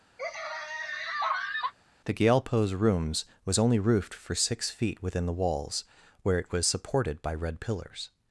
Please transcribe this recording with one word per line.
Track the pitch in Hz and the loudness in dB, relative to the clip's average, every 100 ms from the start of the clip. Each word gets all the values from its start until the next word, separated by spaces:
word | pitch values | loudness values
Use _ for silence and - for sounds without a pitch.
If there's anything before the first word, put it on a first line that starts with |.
| _ - 640 659 640 932 605 622 640 605 - 571 - - 1077 - 1017 _ _ _ - | _ -12 -10 -8 -10 -8 -8 -8 -8 -8 -6 -2 0 -2 -2 -4 -4 _ _ _ -6
The | |
Gyalpo's | 104 107 131 - 117 104 | 2 4 4 2 0 2
rooms | 95 110 92 80 82 - _ - | 4 4 4 0 -2 -6 _ -2
was | 92 | 4
only | 117 117 | 4 4
roofed | 101 113 - | 4 2 0
for | - - | -14 -6
six | 87 - 117 - | -2 0 -2 -6
feet | - 113 - | -2 -2 -2
within | 92 90 87 | -4 0 0
the | |
walls, | 85 90 73 73 - - - - _ | 0 0 0 -4 -8 -8 -20 -20 _
where | 101 90 | 2 2
it | - | 2
was | 90 85 | 0 0
supported | - - 135 107 76 | -2 -2 -2 0 -4
by | 76 | -4
red | 78 82 80 | -2 -4 -4
pillars. | - 98 80 - - _ _ | -4 -4 -6 -14 -14 _ _